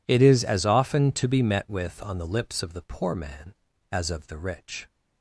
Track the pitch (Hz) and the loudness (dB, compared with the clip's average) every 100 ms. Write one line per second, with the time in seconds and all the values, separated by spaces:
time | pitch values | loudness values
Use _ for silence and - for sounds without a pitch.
0 | - 123 139 127 117 101 104 110 131 151 | 2 6 8 6 2 0 4 2 2 2
1 | 143 - 127 131 117 101 - 98 87 - | 2 0 0 0 2 0 -2 -6 -6 -8
2 | 104 92 82 110 117 - 87 85 - - | -10 -8 -4 -4 -4 -8 -8 -10 -14 -6
3 | 180 113 76 71 82 _ _ _ _ 92 | -4 -4 -8 -12 -18 _ _ _ _ -4
4 | 82 80 - 78 92 87 - - - _ | -4 -6 -10 -10 -8 -10 -12 -16 -16 _
5 | _ _ | _ _